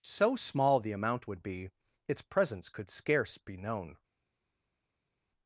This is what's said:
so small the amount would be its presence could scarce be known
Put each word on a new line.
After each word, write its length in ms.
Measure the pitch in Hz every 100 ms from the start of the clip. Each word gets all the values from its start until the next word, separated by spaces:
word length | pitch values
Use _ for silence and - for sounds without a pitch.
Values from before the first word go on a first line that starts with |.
so 320 | - - 214
small 440 | 262 - 139 135 135
the 140 | 107
amount 360 | 101 110 120 -
would 160 | 92
be 280 | 98 92 92 _ _ _ -
its 140 | 135
presence 480 | - 98 101 98 -
could 200 | - -
scarce 480 | - - 147 107 -
be 200 | - 92
known 400 | 104 110 82 76 _ _ _ _ _ _ _ _ _ _ _ _ _ _